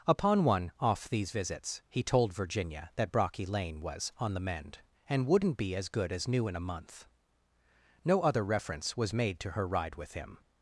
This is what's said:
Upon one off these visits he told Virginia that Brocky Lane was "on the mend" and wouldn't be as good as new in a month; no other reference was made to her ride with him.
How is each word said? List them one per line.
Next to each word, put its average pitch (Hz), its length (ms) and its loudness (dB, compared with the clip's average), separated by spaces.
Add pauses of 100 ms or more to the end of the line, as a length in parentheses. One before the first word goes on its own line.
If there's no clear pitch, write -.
Upon 196 360 4
one 92 360 4
off 110 280 2
these 104 240 -2
visits - 600 -6
he 123 120 0
told 120 300 4
Virginia 85 640 -4
that 107 160 0
Brocky 98 340 0
Lane 90 340 -4
was 80 380 -6
"on 107 160 -2
the 92 60 -2
mend" 87 380 -6 (300)
and 135 180 0
wouldn't 185 320 4
be 95 160 -2
as 92 140 -4
good 95 240 0
as 90 160 -4
new 123 200 2
in 90 80 -4
a 87 40 -4
month; 87 460 -8 (1000)
no 180 180 4
other 123 220 2
reference 98 520 -2
was 113 160 0
made 110 280 0
to 95 120 -6
her 101 140 -2
ride 87 300 -2
with - 180 -10
him. - 240 -10 (240)